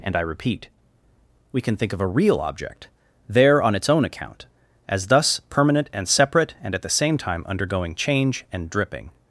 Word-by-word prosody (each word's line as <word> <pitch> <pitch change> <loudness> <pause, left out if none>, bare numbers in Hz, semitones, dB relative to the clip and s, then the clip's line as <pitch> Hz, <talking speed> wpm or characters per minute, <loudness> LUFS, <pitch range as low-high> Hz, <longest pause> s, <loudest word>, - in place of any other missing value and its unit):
And 95 -2 -4
I - - +1
repeat, 80 -2 -5 0.8
we 125 - -2
can 115 -3 -3
think 110 -3 -3
of 100 - -6
a 95 - 0
real 90 - +2
object, - - -9 0.4
there 140 +3 +6
on 115 -5 +2
its 100 - -3
own 150 -1 +5
account, - - -10 0.4
as 95 -1 -3
thus 140 +6 +4
permanent 145 +1 +2
and 100 -3 -6
separate 140 - +3
and 95 - -8
at 95 - -3
the - - -10
same 150 +1 +2
time 85 -10 -6
undergoing 95 -4 -4
change 135 0 0
and 85 -3 -8
dripping. 105 +1 -5
105 Hz, 185 wpm, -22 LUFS, 95-140 Hz, 0.8 s, there